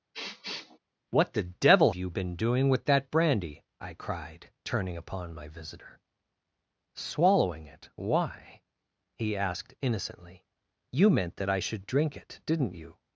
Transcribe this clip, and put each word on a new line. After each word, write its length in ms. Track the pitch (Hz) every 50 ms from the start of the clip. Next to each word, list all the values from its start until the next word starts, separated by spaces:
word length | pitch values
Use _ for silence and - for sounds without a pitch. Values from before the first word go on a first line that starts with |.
| _ _ _ - - - - - - - - - - - - _ _ _ _ _ _ _
"'What 220 | - 135 - -
the 100 | - 110
devil 500 | 92 90 90 _ - 143 185 190 165 113 92
you 140 | 90 92 90
been 280 | 85 - 92 90 87
doing 320 | 87 110 117 123 127 135 139
with 160 | 131 123 _
that 260 | - 143 139 - _
brandy?' 540 | - 160 170 165 131 104 87 78 73 - _ _ _ _
I 120 | - -
cried, 580 | 80 - - - 92 82 78 80 80 85 - - _ _
turning 340 | _ - - 110 95 92 85
upon 380 | 85 82 - - 95 87 82 82
my 140 | 80 76 76
visitor. 500 | 78 - - - - - - - - _ _ _ _ _ _ _ _ _ _ _ _ _ _ _ _ _ _ _
"'Swallowing 720 | _ - - - - - 165 185 202 170 107 90 80 78 76
it; 220 | 73 - - - - _
why?' 640 | - 101 104 127 175 170 104 - - - - - - _ _ _ _ _ _ _ _ _ _ _
he 200 | - 117 107 104
asked 380 | 98 101 92 87 - - - - _
innocently. 640 | - 127 113 98 - - - - 87 90 92 - _ _ _ _ _ _ _ _ _ _
'You 180 | - 135 185 220
meant 260 | 160 110 90 85 -
that 140 | - 98 95
I 80 | 98 95
should 280 | - - - 98 92
drink 280 | - - 139 160 151 -
it, 240 | - - _ - - _
didn't 280 | - 160 165 135 95
you?' 260 | - 82 78 82 - _ _ _ _